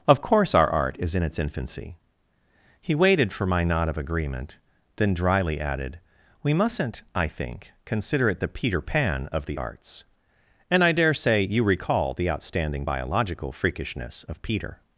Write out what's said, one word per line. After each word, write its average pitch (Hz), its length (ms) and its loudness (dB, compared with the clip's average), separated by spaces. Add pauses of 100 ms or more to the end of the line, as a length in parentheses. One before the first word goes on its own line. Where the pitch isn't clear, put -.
'Of 143 140 8
course 214 340 2
our 82 140 6
art 69 300 0
is 85 160 -2
in 90 80 2
its 78 160 -2
infancy' 73 560 -6 (840)
He 160 140 -2
waited 165 360 4
for - 140 -2
my 90 180 2
nod 82 240 2
of 78 100 -4
agreement, 71 600 -6 (380)
then 104 180 2
dryly 87 460 0
added, 69 400 -6 (440)
'We 147 120 0
mustn't, 208 480 -2 (100)
I 85 140 0
think, - 440 -10 (140)
consider 117 440 0
it 90 120 -2
the - 80 -2
Peter 92 320 -2
Pan 76 520 -2
of 78 140 -4
the 73 140 -6
arts. - 480 -10 (640)
And 180 140 4
I 170 80 6
dare 160 220 4
say 113 280 4
you 101 220 0
recall 92 500 2
the 87 160 -2
outstanding 76 560 -2
biological 73 680 -4
freakishness - 720 -4
of - 180 -12
Peter. - 380 -6 (180)